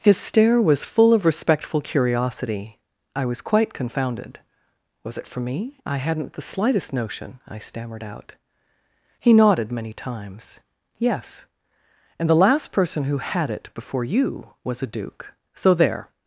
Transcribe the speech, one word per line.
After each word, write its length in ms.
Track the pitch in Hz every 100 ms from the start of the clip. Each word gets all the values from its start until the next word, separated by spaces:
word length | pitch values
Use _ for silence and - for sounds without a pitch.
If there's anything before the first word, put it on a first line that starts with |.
His 160 | 214 190
stare 460 | - 220 226 240
was 200 | 190 139
full 300 | - - 226
of 140 | 226 175
respectful 560 | - - 151 - 151
curiosity. 960 | - 143 123 120 123 - 113 104 104 _ _ _ _
I 120 | - 127
was 160 | 123
quite 320 | - 214 220
confounded. 680 | - 123 - 131 117 - - _ _ _ _ _ _
"Was 140 | - 120
it 100 | -
for 120 | -
me? 380 | 123 139 240 285
I 140 | - 139
hadn't 340 | 143 156 143
the 220 | - -
slightest 400 | - 220 233 -
notion," 460 | 131 113 - 82 127 -
I 120 | 107
stammered 440 | - 117 117 113
out. 340 | 110 113 - _ _ _ _ _ _ _ _ _
He 140 | 240
nodded 380 | 220 214 160 110
many 220 | 120 110
times. 680 | - 131 113 101 101 - - _ _ _ _
"Yes. 480 | 240 160 - - - _ _ _ _ _ _ _
And 100 | 165
the 60 |
last 360 | 160 196 294 -
person 340 | - 180 156
who 120 | 139 143
had 320 | - 185 139
it 200 | 107 -
before 300 | - - 131
you 500 | 120 214 277 123 - _
was 200 | 127 123
a 40 | 120
Duke. 460 | 110 92 _ - _ _
So, 180 | - 190
there!" 360 | 170 135 - - _